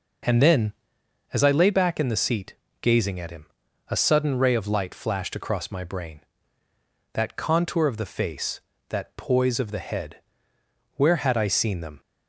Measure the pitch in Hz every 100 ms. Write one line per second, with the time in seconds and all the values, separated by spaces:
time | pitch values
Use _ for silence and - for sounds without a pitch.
0 | _ _ - 120 147 143 107 - _ _
1 | _ _ _ 113 143 143 196 196 180 -
2 | 131 110 - 113 - - _ _ 117 117
3 | 101 92 85 80 78 _ _ _ _ 110
4 | - 151 147 131 131 120 104 104 92 -
5 | 117 95 92 107 - 98 - 92 90 92
6 | 85 76 _ _ _ _ _ _ _ _
7 | _ - 110 - - 165 175 165 151 110
8 | 101 - 95 76 - - _ _ _ 101
9 | - - - 127 127 120 110 101 - 101
10 | 78 - _ _ _ _ _ _ _ -
11 | 147 170 135 117 107 - 110 92 80 73
12 | _ _